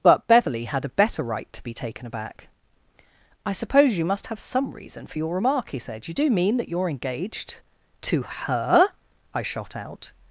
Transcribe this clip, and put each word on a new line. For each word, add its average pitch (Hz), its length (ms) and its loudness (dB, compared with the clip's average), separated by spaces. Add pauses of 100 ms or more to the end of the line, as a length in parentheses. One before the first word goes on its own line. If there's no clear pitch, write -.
But 160 240 6
Beverly 139 380 4
had 131 200 -4
a 135 40 -4
better 196 340 2
right 110 300 -6
to - 80 -12
be 117 120 -8
taken 117 320 -8
aback. 113 440 -10 (960)
"I 196 60 -2
suppose 240 460 4
you 165 80 0
must 196 220 -2
have 220 120 -8
some - 320 -2
reason 123 360 -12
for - 120 -6
your 160 160 -2
remark," 240 360 0
he 131 80 -6
said. 113 300 -8
"You 165 60 -8
do 285 180 0
mean 202 280 2
that - 120 -4
you're 180 200 -2
engaged 139 720 -6 (420)
to 139 200 0
her?" 143 680 2 (440)
I 117 100 -4
shot - 320 -6
out. 113 360 -10 (200)